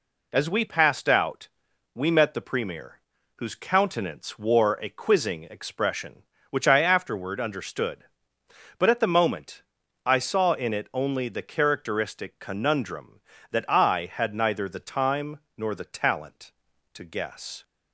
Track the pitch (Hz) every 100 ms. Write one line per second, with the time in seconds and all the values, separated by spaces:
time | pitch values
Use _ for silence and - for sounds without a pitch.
0 | _ _ _ 123 151 208 220 165 156 131
1 | - 120 80 - - _ _ _ _ 117
2 | 151 165 151 123 - 127 104 82 62 _
3 | _ _ _ _ 113 - - 190 196 120
4 | 90 73 - - 107 117 107 104 107 -
5 | - 190 113 82 82 - - - 104 -
6 | 71 - _ _ _ 135 151 139 170 185
7 | - 104 92 101 113 95 - - 95 71
8 | _ _ _ _ _ - - _ 185 240
9 | 208 170 170 85 - - _ _ _ _
10 | 127 131 - 196 185 127 120 104 101 131
11 | 139 135 123 104 - - 147 143 - 107
12 | 107 - 95 _ - 98 131 151 95 78
13 | 62 52 _ - - 113 - 165 147 90
14 | 87 - 113 104 113 104 98 90 - 139
15 | 135 143 147 147 _ - 110 95 90 -
16 | 139 87 76 _ - _ _ _ _ -
17 | 87 101 78 - - - _ _ _